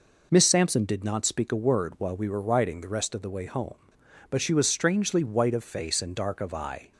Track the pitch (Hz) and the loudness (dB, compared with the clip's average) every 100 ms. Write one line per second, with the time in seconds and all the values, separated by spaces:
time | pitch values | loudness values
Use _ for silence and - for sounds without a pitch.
0 | _ _ _ 180 - 180 180 120 104 104 | _ _ _ 6 6 4 4 2 0 -2
1 | 104 110 - - 113 110 120 117 82 87 | -2 -2 -2 -2 -2 0 2 2 -2 -4
2 | 95 92 104 101 101 120 104 82 90 107 | -6 -4 -4 -4 0 2 0 -4 -6 -6
3 | - 110 98 95 92 135 110 - _ _ | -4 -6 -8 -8 -6 -6 -8 -12 _ _
4 | _ - - 135 - 156 127 - 165 196 | _ -20 -6 -4 2 2 2 2 0 2
5 | 196 180 127 107 120 117 - 107 82 - | 2 0 2 2 2 2 -4 -8 -4 -4
6 | 90 90 98 95 95 82 71 65 - | -4 -4 -4 -4 -6 -6 -8 -10 -16